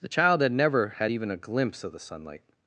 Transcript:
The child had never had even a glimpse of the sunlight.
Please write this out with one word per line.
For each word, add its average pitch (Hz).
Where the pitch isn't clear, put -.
The -
child 170
had 131
never 131
had 110
even 110
a 95
glimpse 117
of 90
the 82
sunlight. 78